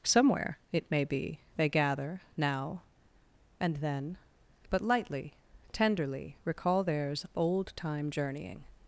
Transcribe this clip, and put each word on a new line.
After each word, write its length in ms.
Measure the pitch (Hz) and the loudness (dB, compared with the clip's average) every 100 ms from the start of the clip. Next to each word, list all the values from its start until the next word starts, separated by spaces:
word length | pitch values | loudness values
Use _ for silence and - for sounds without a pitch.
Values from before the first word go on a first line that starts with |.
Somewhere, 540 | - 233 269 - - - _ | 6 6 6 4 -2 -8 _
it 180 | 170 - | -4 0
may 140 | 151 | 0
be, 360 | 143 139 - 156 - - | 0 -2 -4 -10 -10 -2
they 120 | 156 | 2
gather, 520 | 156 147 139 139 185 - - | 4 2 0 -4 -8 -10 -2
now; 460 | 143 135 139 190 - _ _ _ _ _ _ _ | 0 0 -4 -8 -14 _ _ _ _ _ _ _
and 180 | 175 143 | -2 0
then, 400 | 151 139 143 185 - _ _ _ - | -2 -2 -4 -10 -18 _ _ _ -4
but 120 | 190 | -2
lightly, 520 | 214 247 - 139 143 - _ - - | 2 0 0 -6 -6 -16 _ -20 -16
tenderly 680 | - 220 196 139 135 139 - | 0 2 2 -2 -4 -10 -8
recall 380 | - 160 180 185 | -6 -2 2 2
theirs 420 | 180 147 143 147 - | 2 0 -2 -4 -6
old 380 | - 165 190 185 | 0 0 0 -2
time 340 | - 156 147 147 | -6 -4 -2 -2
journeying. 540 | 147 143 139 92 95 - - | -2 -4 -4 -10 -12 -16 -20